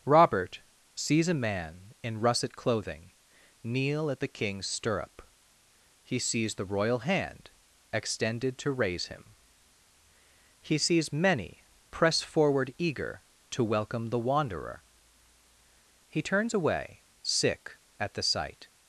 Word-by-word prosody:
Robert 150 - +6 0.3
sees 165 +4 +3
a - - +4
man 95 - -4
in 115 -3 -5
russet 120 +2 +2
clothing 95 - -2 0.5
kneel 140 +6 0
at 130 - -4
the 140 - -2
king's 100 -8 -4
stirrup; - - -3 0.8
he 125 - -3
sees 115 -3 0
the 105 - -5
royal 100 +5 +1
hand - - -2 0.4
extended 120 +3 -1
to 145 - -1
raise 90 -10 -1
him; - - -17 1.3
he 155 - +1
sees 160 0 +3
many 175 +5 +1 0.3
press 165 -2 +4
forward 140 -4 +2
eager 170 -5 -3 0.3
to - - -1
welcome 115 +1 -1
the 120 +1 -1
wanderer. 130 - -1 1.2
He 155 - -2
turns 210 +6 +1
away, 210 - -1 0.2
sick - - +2 0.3
at - - -4
the - - -6
sight. - - 0
125 Hz, 120 wpm, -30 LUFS, 110-150 Hz, 1.3 s, Robert